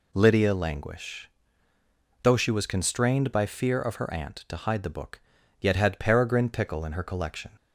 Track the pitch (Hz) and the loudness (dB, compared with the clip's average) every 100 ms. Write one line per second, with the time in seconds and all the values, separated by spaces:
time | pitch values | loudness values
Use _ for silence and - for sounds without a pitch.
0 | _ 95 110 110 104 95 82 73 - - | _ 6 6 6 4 2 -2 -4 -10 -14
1 | - - - _ _ _ _ _ _ _ | -14 -14 -18 _ _ _ _ _ _ _
2 | _ _ 123 123 - 107 - 95 - - | _ _ 2 4 2 -2 -2 -2 -2 0
3 | 120 135 131 107 104 - 127 127 127 - | 0 2 0 0 -2 -2 -2 -2 -4 -6
4 | - 82 71 - - 82 - 110 82 73 | -6 -6 -8 -12 -12 -8 -4 -2 -4 -8
5 | - - _ _ _ _ 98 92 104 98 | -12 -16 _ _ _ _ 0 4 2 2
6 | 110 113 123 120 120 - 104 78 80 82 | 2 4 4 0 0 -2 -4 -4 -6 -6
7 | - 92 80 - - - _ | -6 -6 -6 -8 -16 -20 _